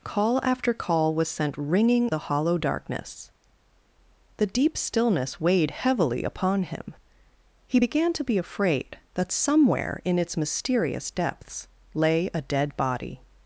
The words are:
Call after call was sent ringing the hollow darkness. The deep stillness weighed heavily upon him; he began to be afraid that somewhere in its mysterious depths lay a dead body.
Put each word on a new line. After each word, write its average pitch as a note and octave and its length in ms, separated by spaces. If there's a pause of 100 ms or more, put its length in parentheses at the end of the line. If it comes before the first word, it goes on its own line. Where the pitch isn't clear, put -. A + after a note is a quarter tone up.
Call A3+ 400
after B3+ 300
call D#3+ 400
was D#3+ 160
sent D3 280
ringing A3+ 520
the - 160
hollow D#3 320
darkness. - 720 (1040)
The G#3 100
deep B3+ 300
stillness G#3 640
weighed E3+ 320
heavily F3+ 520
upon F#3+ 400
him; - 320 (720)
he B3+ 120
began D4 360
to C#4+ 120
be G#3 140
afraid F3 600 (160)
that - 180
somewhere C#4+ 720
in F3+ 140
its F3 180
mysterious D#3+ 760
depths - 560 (260)
lay D#3+ 400
a D#3 100
dead C#3+ 340
body. C3 460 (240)